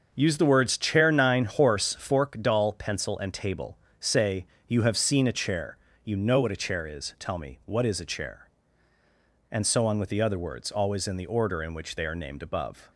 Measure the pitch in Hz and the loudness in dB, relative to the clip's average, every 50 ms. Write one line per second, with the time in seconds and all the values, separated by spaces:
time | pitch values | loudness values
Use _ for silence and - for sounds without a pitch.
0 | _ _ _ 127 139 165 151 151 170 143 135 131 127 - - - - - - 160 | _ _ _ 2 2 2 4 4 6 6 8 6 6 4 0 -2 -2 2 4 6
1 | 156 160 156 143 131 127 123 127 123 104 - - 147 123 107 98 - - - - | 6 6 6 4 4 4 4 2 0 0 2 4 4 4 4 2 0 -4 -4 -8
2 | - - 139 135 139 139 - 113 104 123 110 107 104 107 101 _ - - 101 95 | -2 0 2 2 2 0 -4 -4 0 2 2 2 2 0 -2 _ -6 -4 -4 -4
3 | - 110 101 - 98 95 - - - 101 92 - 62 52 - _ _ _ _ _ | -2 -4 -4 -4 -4 -8 -6 -4 -4 -4 -4 -4 -6 -10 -12 _ _ _ _ _
4 | - - - 127 107 101 95 92 90 _ _ _ _ _ 120 120 107 117 107 - | -6 0 2 2 2 2 -2 -4 -8 _ _ _ _ _ 2 4 4 2 2 2
5 | - - 143 139 131 120 107 - - - 95 85 73 - - _ _ _ _ _ | 0 2 4 4 4 2 0 -2 -2 -2 -2 -4 -6 -8 -14 _ _ _ _ _
6 | _ 110 104 98 101 117 127 139 127 110 98 - - - 95 87 80 78 76 71 | _ -4 -2 0 2 2 4 4 2 0 -2 -4 -4 -4 -4 -4 -4 -8 -10 -10
7 | - - - _ - - 95 85 76 67 65 - _ - 98 117 123 113 95 - | -10 -12 -12 _ -6 -6 -6 -6 -6 -10 -14 -16 _ -4 -2 0 0 0 -2 -2
8 | 82 - - - 76 60 50 - - _ _ _ _ _ _ _ _ _ _ _ | -6 -8 -6 -6 -6 -8 -10 -14 -20 _ _ _ _ _ _ _ _ _ _ _
9 | _ _ _ _ _ _ _ _ _ _ - 110 101 - - 123 113 110 107 107 | _ _ _ _ _ _ _ _ _ _ -4 -2 0 0 2 2 2 2 0 0
10 | 101 - 104 101 110 110 101 90 87 80 65 58 - - - 104 101 101 101 98 | -2 -2 0 0 0 0 0 -2 -4 -8 -8 -10 -10 -6 -2 -2 0 0 0 -2
11 | 90 104 95 90 90 - 113 117 113 104 92 82 80 82 82 80 78 - - - | -4 -4 -4 -6 -6 -4 -2 -2 -2 0 -2 -4 -6 -6 -8 -8 -10 -8 -6 -4
12 | 82 78 80 85 76 69 71 69 - 85 - 87 69 55 50 - - - _ | -4 -4 -4 -6 -8 -8 -10 -10 -8 -6 -4 -4 -4 -6 -8 -14 -20 -20 _